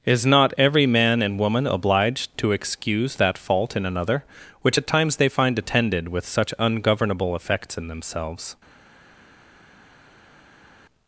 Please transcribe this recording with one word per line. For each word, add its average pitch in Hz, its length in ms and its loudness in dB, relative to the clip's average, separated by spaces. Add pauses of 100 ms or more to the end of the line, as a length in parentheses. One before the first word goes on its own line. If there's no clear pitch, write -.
Is 123 200 2
not 135 320 6
every 143 300 4
man 117 340 4
and 101 160 -2
woman 110 300 0
obliged 98 720 0
to 107 140 0
excuse 110 640 -4
that 92 200 0
fault 98 380 -2
in 98 100 -2
another, 92 400 -2 (380)
which - 160 2
at 139 100 -2
times 156 300 0
they 139 100 2
find 127 320 0
attended 95 480 0
with 87 180 -4
such - 320 -2
ungovernable 107 800 0
effects - 420 -6
in 82 120 -10
themselves? 82 680 -10 (2500)